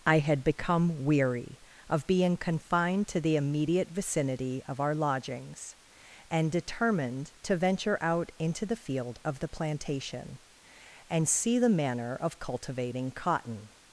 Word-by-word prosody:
I 155 -1 +8
had 150 -3 +2
become 170 -1 +2
weary 135 -2 +2 0.3
of 160 -2 0
being 185 -1 +4
confined 175 +4 +1
to 180 - -1
the 155 -1 +3
immediate 150 +5 +1
vicinity 135 -8 -2
of 135 - -7
our 145 +1 +1
lodgings, 130 - -3 0.6
and 160 -1 +2
determined 165 - -1
to 195 - +1
venture 190 +3 +2
out 165 +1 0
into 165 +6 -2
the 230 - -1
field 130 - -6
of 155 -4 -3
the 165 - -5
plantation, 150 -4 -5 0.7
and 160 -1 +2
see 235 - +5
the 245 0 +5
manner 130 - +1
of 165 +3 -4
cultivating 125 0 -5
cotton. 115 - -3
155 Hz, 140 wpm, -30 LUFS, 130-175 Hz, 0.7 s, I